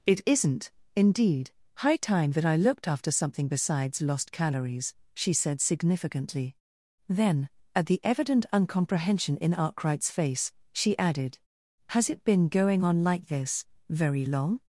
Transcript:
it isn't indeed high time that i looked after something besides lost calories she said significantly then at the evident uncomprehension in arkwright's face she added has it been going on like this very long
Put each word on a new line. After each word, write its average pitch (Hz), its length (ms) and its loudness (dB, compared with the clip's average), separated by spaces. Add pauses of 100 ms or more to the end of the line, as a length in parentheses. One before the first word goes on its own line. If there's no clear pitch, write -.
it 190 180 4
isn't 202 460 0 (240)
indeed 202 560 2 (240)
high 302 220 2
time 170 340 0
that 156 140 0
i 160 100 2
looked 214 320 0
after 151 240 -2
something 143 360 -2
besides 135 540 -2
lost 143 300 -2
calories 127 640 -4 (180)
she - 200 -2
said 143 280 -2
significantly 143 920 -2 (520)
then 180 420 0 (260)
at 170 100 2
the 185 180 2
evident 254 480 0
uncomprehension 180 840 0
in 165 160 0
arkwright's 156 560 -2
face 139 420 -2 (220)
she - 240 0
added 139 400 -2 (520)
has 233 200 0
it - 140 -8
been 185 240 4
going 190 360 2
on 170 200 2
like 180 240 0
this 139 380 -4 (240)
very 147 360 0
long 139 360 -2 (200)